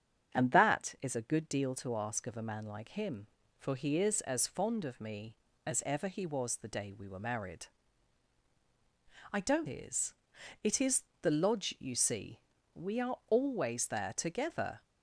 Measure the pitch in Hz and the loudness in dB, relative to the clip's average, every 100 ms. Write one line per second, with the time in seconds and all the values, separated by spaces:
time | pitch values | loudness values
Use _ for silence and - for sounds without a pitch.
0 | _ _ _ - 127 - 214 - - - | _ _ _ 2 8 8 8 6 0 -6
1 | 135 117 110 156 156 139 135 131 131 110 | -4 -4 0 0 2 -2 0 -2 -2 -2
2 | 104 - - 113 113 107 107 104 113 208 | -2 -4 -6 -6 -6 -6 -6 -10 -10 -6
3 | 214 107 104 _ _ _ - 131 143 151 | -6 -6 -10 _ _ _ -6 -2 0 2
4 | 208 - - 127 - - 208 226 151 120 | 2 0 0 0 0 0 -2 -2 -4 -6
5 | 110 104 110 - _ _ - 143 - 147 | -8 -8 -10 -16 _ _ -4 -2 0 -2
6 | 196 185 175 143 120 - 110 110 101 98 | -2 -4 -2 -2 -2 -4 -4 -6 -6 -10
7 | 101 95 113 120 95 82 - _ _ _ | -10 -6 -4 -4 -4 -10 -16 _ _ _
8 | _ _ _ _ _ _ _ _ _ _ | _ _ _ _ _ _ _ _ _ _
9 | - - - 202 190 302 294 - - - | -20 -20 -4 -2 2 2 2 -8 -6 -4
10 | - _ _ - - - 220 - 262 - | -4 _ _ -18 -18 -2 0 2 2 2
11 | - _ 170 151 190 226 - - 135 120 | -2 _ 2 4 4 2 -2 -6 -4 2
12 | - 110 95 110 _ _ _ - 175 233 | 2 0 -6 -14 _ _ _ -8 -4 -2
13 | 247 - _ 226 277 233 123 120 - 110 | -2 -6 _ 4 4 0 0 0 -2 -2
14 | 95 - 170 190 311 - 98 - _ _ | -2 -2 -4 -2 -4 -2 -4 -6 _ _